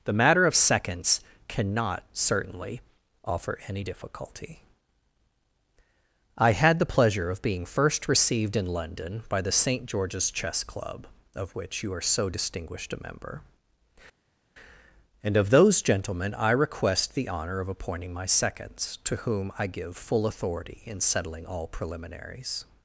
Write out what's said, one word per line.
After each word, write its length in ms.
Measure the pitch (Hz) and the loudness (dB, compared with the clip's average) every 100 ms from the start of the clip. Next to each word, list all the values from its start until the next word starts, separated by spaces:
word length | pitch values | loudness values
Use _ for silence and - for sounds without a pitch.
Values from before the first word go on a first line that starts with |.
The 80 | - | 0
matter 320 | 104 131 170 | 4 6 6
of 100 | 175 | 6
seconds 640 | - - 110 - 90 - - - _ - | 6 6 4 0 -2 2 2 -2 _ -8
cannot, 560 | - 101 107 110 87 _ | -2 0 0 -2 -4 _
certainly, 720 | - - 101 92 90 95 120 _ _ _ _ | -2 2 2 -2 -10 -10 -10 _ _ _ _
offer 360 | - - - - - | -6 -4 -4 -8 -6
any 160 | 98 | -6
difficulty. 800 | 98 - - - - - - - _ _ _ _ _ _ _ _ _ _ _ _ _ _ _ _ _ - | -6 -8 -12 -12 -14 -12 -16 -16 _ _ _ _ _ _ _ _ _ _ _ _ _ _ _ _ _ 2
I 160 | 113 | 4
had 260 | 104 156 165 | 6 4 4
the 60 | |
pleasure 440 | 175 - 117 101 85 | 2 4 4 4 -2
of 120 | 92 | -2
being 240 | 120 92 | -2 -2
first 420 | 87 - 147 - - | -2 2 2 2 2
received 480 | 135 - 120 107 | 4 4 2 2
in 100 | 101 | 0
London 580 | 90 87 82 85 87 110 - | 0 -2 -4 -8 -8 -8 -2
by 140 | 98 | -2
the 100 | 92 | 2
Saint 360 | - - 127 120 | 4 4 0 -2
George's 440 | 104 92 95 - | -2 -2 -2 -4
Chess 320 | - 85 - | -2 -4 -4
Club, 440 | - - 50 - - - _ | -4 -8 -10 -10 -14 -20 _
of 180 | - 98 | -8 -8
which 300 | - 90 - | -8 -8 -6
you 100 | 107 | -6
are 80 | 90 | -4
so 280 | - - 98 | 0 0 0
distinguished 640 | 85 - 90 82 90 - | -2 -4 -6 -8 -10 -8
a 100 | - | -8
member; 400 | 50 50 50 - - _ _ _ _ _ - _ _ _ _ - - - - _ _ _ | -10 -12 -12 -12 -14 _ _ _ _ _ -20 _ _ _ _ -20 -20 -20 -20 _ _ _
and 140 | 107 104 | 0 2
of 120 | 101 | 6
those 320 | 131 208 190 | 8 8 6
gentlemen 520 | - 98 95 90 98 | 4 2 0 -4 -4
I 180 | 117 110 | 0 2
request 640 | 123 147 - 104 92 - | 2 0 2 2 2 0
the 160 | - 127 | -4 -4
honor 320 | 87 80 95 | -4 -4 -4
of 80 | 92 | -4
appointing 420 | 95 - 87 87 | -6 -6 -6 -8
my 140 | 90 92 | -6 2
seconds, 760 | - 107 - 98 - - - - | 2 2 -4 -14 -8 -8 -4 -4
to 180 | - | -2
whom 260 | - 104 98 - | -2 -2 -4 -4
I 100 | 101 | -6
give 280 | 92 87 92 | -6 -10 -12
full 320 | - 117 107 | -2 0 0
authority 540 | - 98 85 85 - | -2 -4 -4 -8 -14
in 160 | - 98 | -12 -2
settling 460 | - 98 80 80 | 0 0 -4 -10
all 240 | 85 92 82 | -8 -8 -6
preliminaries. 1000 | - 82 85 85 - 82 90 135 - - _ | -6 -8 -8 -12 -12 -14 -12 -8 -8 -10 _